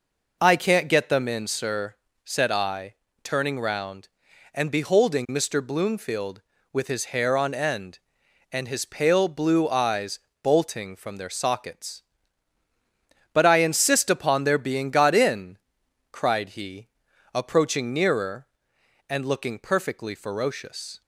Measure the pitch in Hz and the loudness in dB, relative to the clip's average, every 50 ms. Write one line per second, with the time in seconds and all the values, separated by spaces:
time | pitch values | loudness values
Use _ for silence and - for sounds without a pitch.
0 | _ _ _ _ _ _ _ _ 170 180 180 175 - 196 180 180 151 151 160 151 | _ _ _ _ _ _ _ _ 6 6 6 6 4 2 2 2 4 4 2 2
1 | 147 - 147 135 127 120 117 110 107 104 - - - 107 107 104 101 104 _ _ | 4 2 0 0 0 -2 -4 -4 -6 -6 -6 -6 -4 -4 -4 -4 -6 -8 _ _
2 | _ _ _ _ _ - - - 127 117 107 101 101 98 95 95 95 101 _ _ | _ _ _ _ _ -8 -2 0 0 0 2 0 0 -2 -4 -8 -10 -14 _ _
3 | _ _ _ _ _ - 156 139 139 143 139 127 113 110 104 101 98 98 95 98 | _ _ _ _ _ -4 -4 -2 -2 -2 -4 -4 -4 -4 -4 -4 -6 -10 -12 -16
4 | - _ _ _ _ _ _ _ - - _ 139 151 151 139 151 147 - 190 196 | -20 _ _ _ _ _ _ _ -20 -14 _ -4 -4 -2 -2 -2 0 4 4 4
5 | 233 - 151 135 123 120 131 139 - - - 143 127 123 139 156 180 214 220 208 | 4 4 0 -2 -2 -2 -2 -4 -2 0 -2 -4 -4 -2 -4 -2 -2 -2 -2 -4
6 | - - 113 104 101 98 95 98 _ _ _ _ _ _ - 131 135 - 135 117 | -6 -6 -4 -4 -4 -6 -10 -14 _ _ _ _ _ _ -6 -6 -4 -4 -6 -6
7 | - - - 123 120 123 131 135 139 139 135 123 151 156 131 104 95 92 90 _ | -6 -4 -2 -2 0 2 2 2 0 -2 -2 -2 -2 -2 -4 -4 -8 -14 -18 _
8 | _ _ _ _ _ _ _ _ _ _ - 131 131 123 135 117 - _ - - | _ _ _ _ _ _ _ _ _ _ -8 -8 -6 -6 -6 -6 -8 _ -4 0
9 | 151 156 175 190 190 185 147 151 156 160 165 165 160 147 127 127 123 117 107 101 | 2 4 4 4 2 0 -2 -2 2 2 4 4 2 2 0 0 0 0 0 -2
10 | 101 98 - - _ _ _ _ - 135 143 165 160 - - 117 101 95 95 - | -4 -8 -10 -14 _ _ _ _ 2 4 4 4 4 0 -8 -10 -10 -10 -12 -14
11 | - 110 101 95 92 90 - - - 123 123 - - 85 - _ - - - - | -14 -14 -10 -10 -10 -10 -8 -2 0 -2 -2 -2 -6 -14 -14 _ -14 -14 -14 -16
12 | _ _ _ _ _ _ _ _ _ _ _ _ _ _ _ _ _ _ _ _ | _ _ _ _ _ _ _ _ _ _ _ _ _ _ _ _ _ _ _ _
13 | _ _ _ _ _ _ _ 156 160 170 165 165 165 160 156 - - - 285 254 | _ _ _ _ _ _ _ 4 6 6 6 6 4 2 2 2 2 4 4 2
14 | - - 180 - - 151 135 139 139 143 147 143 120 135 131 135 135 139 131 147 | 4 0 0 0 2 2 2 2 2 2 2 2 0 -2 -4 -2 -4 0 4 4
15 | 147 147 156 214 254 208 120 101 92 90 95 _ _ _ _ _ _ _ _ _ | 4 6 6 4 4 2 0 -4 -10 -16 -18 _ _ _ _ _ _ _ _ _
16 | _ _ - - - 127 113 107 104 98 - 110 101 95 92 98 113 _ _ _ | _ _ -10 -2 0 0 0 0 -2 -6 -10 -12 -12 -10 -12 -14 -18 _ _ _
17 | _ _ _ _ _ _ - 123 123 - - 165 156 143 - 143 123 120 127 151 | _ _ _ _ _ _ -6 -6 -6 2 2 2 2 2 -2 -4 -4 -4 -2 0
18 | 185 190 170 110 98 95 98 123 _ _ _ _ _ _ _ _ _ _ _ _ | 0 0 0 0 -2 -6 -8 -12 _ _ _ _ _ _ _ _ _ _ _ _
19 | _ - 139 139 131 135 139 - - 131 113 104 - - 190 190 - - 117 - | _ -6 -6 -4 -2 -2 -4 -2 -2 -8 -8 -8 -4 -2 -2 -2 -2 -4 -8 -8
20 | 113 107 101 - - 107 101 104 123 143 135 - - - - - - - - - | -8 -10 -10 -8 -8 -8 -4 -2 -4 -4 -4 -6 -14 -14 -14 -14 -14 -14 -16 -18
21 | _ | _